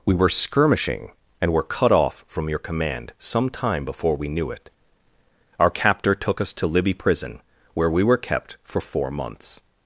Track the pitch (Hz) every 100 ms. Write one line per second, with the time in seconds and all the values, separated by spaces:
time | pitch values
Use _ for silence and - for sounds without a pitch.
0 | - 90 92 - - 139 151 123 - 53
1 | 53 _ _ _ 85 80 - - 120 92
2 | 71 - _ - 78 76 - 80 78 64
3 | 58 _ - 117 127 - 120 82 67 -
4 | 82 73 73 78 71 60 - _ _ _
5 | _ _ _ _ _ - 87 - 107 98
6 | 98 98 - - 101 - 85 85 92 92
7 | - 80 62 - _ _ _ - 82 85
8 | 104 123 - 67 - - - 95 - 76
9 | 67 71 60 53 - - _ _